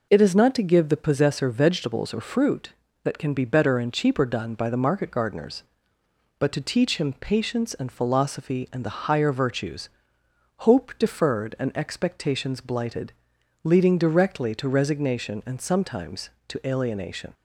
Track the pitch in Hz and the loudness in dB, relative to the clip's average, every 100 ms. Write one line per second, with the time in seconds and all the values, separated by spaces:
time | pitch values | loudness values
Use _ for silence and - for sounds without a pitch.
0 | _ 202 208 185 254 254 185 175 156 151 | _ 6 6 6 4 2 4 4 4 0
1 | - 139 147 - 135 113 151 180 117 110 | 0 2 2 2 -4 2 2 2 -4 -4
2 | 104 110 - - 277 147 - _ _ _ | -6 -8 -4 0 2 0 -8 _ _ _
3 | - - 151 135 120 156 143 123 120 - | -6 -4 -4 -2 2 4 4 2 -2 0
4 | 254 269 127 120 113 113 117 123 135 190 | 0 2 0 -2 -4 -4 -2 0 0 0
5 | - 123 113 90 71 - _ _ _ _ | -4 -4 -4 -6 -12 -16 _ _ _ _
6 | _ _ _ _ 143 151 135 240 247 - | _ _ _ _ -4 -2 -2 0 0 0
7 | 151 - - 214 214 240 226 - 127 - | -4 -6 -2 -2 0 -4 -6 -6 -10 -4
8 | 123 131 139 - - 127 123 127 117 - | 0 2 0 -6 -6 -6 -6 -8 -8 -8
9 | - 151 151 131 127 - 92 - - _ | 0 2 2 0 -2 -2 -8 -10 -16 _
10 | _ _ _ _ _ _ - 262 - - | _ _ _ _ _ _ 4 4 4 -4
11 | 214 - 156 110 110 - 135 - 151 - | -4 0 0 0 -4 -6 -4 -4 -6 -4
12 | 175 - 156 131 139 127 - 120 117 - | -6 -4 -4 -2 -4 -8 -6 -4 -4 -8
13 | - _ _ _ _ _ 160 180 180 180 | -10 _ _ _ _ _ 4 6 6 4
14 | 165 165 190 - 120 107 139 135 139 147 | 4 4 2 0 -6 -4 0 2 2 0
15 | 139 120 - 104 - 127 - 180 185 101 | -2 -2 -4 -8 -8 -10 -2 -2 0 -6
16 | 80 - - _ - - 131 131 127 101 | -8 -12 -14 _ -12 -8 -4 -2 -2 -4
17 | 90 - - _ | -8 -10 -14 _